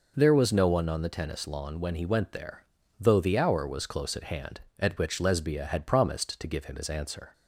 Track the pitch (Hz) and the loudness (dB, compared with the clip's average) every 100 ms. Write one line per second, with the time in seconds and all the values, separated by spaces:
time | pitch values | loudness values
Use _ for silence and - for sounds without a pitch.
0 | _ 135 151 147 117 101 92 87 82 80 | _ 4 6 6 4 4 4 4 2 -2
1 | 82 - 76 - - 73 71 80 87 85 | -4 -4 -6 -6 -8 -8 -8 -6 -4 -4
2 | 87 110 92 - 78 - _ _ _ _ | 0 0 -2 -8 -12 -16 _ _ _ _
3 | 110 104 90 107 170 85 71 67 - - | 4 6 4 2 2 0 -2 -6 -6 -6
4 | 67 - - 82 - - - - 101 - | -6 -8 -8 -8 -8 -16 -20 -4 -2 0
5 | 82 - 90 87 80 71 71 80 - 131 | -4 0 2 2 0 -6 -4 -6 0 2
6 | 95 69 - - 78 76 - 73 71 76 | 2 -2 -8 -8 -6 -8 -8 -10 -6 -6
7 | 73 - - _ | -6 -12 -16 _